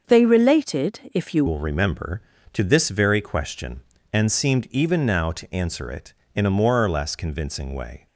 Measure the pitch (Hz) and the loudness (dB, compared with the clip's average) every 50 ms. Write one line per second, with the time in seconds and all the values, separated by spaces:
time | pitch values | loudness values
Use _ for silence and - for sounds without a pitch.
0 | _ - 247 233 240 226 233 226 233 254 294 320 277 - - 139 135 185 - - | _ 4 6 6 6 6 6 6 6 6 4 4 2 0 -4 -2 -2 -4 -6 -8
1 | - - _ 185 - - - 156 143 131 80 73 76 76 73 78 101 98 78 - | -20 -4 _ -4 -4 0 0 0 0 0 -2 -2 -4 -2 0 0 0 0 -2 -4
2 | - - 87 104 - _ _ _ _ - - - 101 90 120 - - - 95 101 | -6 -8 -8 -10 -10 _ _ _ _ -8 -4 -4 2 2 2 2 2 0 0 2
3 | 104 101 104 107 104 - - 80 78 - - - - 62 60 64 - _ _ _ | 2 2 2 0 -2 -4 -6 -6 -6 -6 -12 -12 -12 -12 -12 -14 -16 _ _ _
4 | _ _ - 107 107 110 - - - 139 131 127 113 - - 131 156 160 180 170 | _ _ 0 0 0 0 0 0 0 0 0 0 -2 -2 -2 -2 0 0 0 0
5 | 143 120 98 85 80 82 82 - - - - 92 90 82 - - - 60 65 - | 0 0 0 0 0 -2 -4 -8 -12 -8 -4 -4 -4 -4 -4 -8 -10 -10 -10 -12
6 | _ - _ _ _ _ _ 104 101 101 95 101 107 117 127 120 113 95 82 73 | _ -18 _ _ _ _ _ 0 0 2 2 2 2 2 2 2 0 0 0 -2
7 | 73 76 - - 90 80 69 80 78 69 - - 69 67 67 67 60 58 - - | -4 -6 -8 -8 -8 -6 -6 -6 -6 -8 -8 -10 -10 -8 -8 -10 -10 -12 -14 -20
8 | _ _ _ | _ _ _